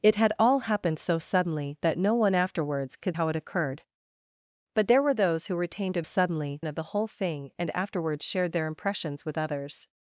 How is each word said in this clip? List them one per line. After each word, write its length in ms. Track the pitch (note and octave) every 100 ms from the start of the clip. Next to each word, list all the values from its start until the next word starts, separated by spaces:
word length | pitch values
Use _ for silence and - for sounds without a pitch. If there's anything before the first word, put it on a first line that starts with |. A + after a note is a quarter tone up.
It 140 | G#3+
had 180 | G#3 A3 -
all 220 | A3+ C4+
happened 360 | A#3 G#3 E3 D#3+
so 220 | - E3
suddenly 580 | - F#3 F3 D3+ C#3+ D3
that 160 | E3 -
no 180 | G3
one 180 | A#3 G#3
afterwards 640 | F#3 F#3 - D3 C#3 C3+
could 220 | - F#3
how 180 | E3 D#3+
it 80 | D#3
occurred. 460 | - F#3 D3 C3 _ _ _ _ _ _ _ _ _
But 120 | - G3+
there 160 | B3+
were 100 | C#4+
those 340 | A3 F#3 E3 -
who 80 |
retained 420 | F3 F3 - F#3+ F3+
a 40 |
suddenly 580 | D#3+ - F3+ D#3+ C#3+ C#3+
of 100 | D#3
the 160 | D3+ D#3
whole 160 | G#3 A3
thing 440 | - F#3 D3 C#3 -
and 160 | E3+
afterwards 500 | - G3 F#3 D#3+ D3
shared 260 | - F#3+ F3+
their 160 | E3 D#3+
impressions 560 | D#3 G3 G3+ D#3 C#3+
with 140 | D#3 D3+
others. 520 | D#3 C#3+ C#3+ - - _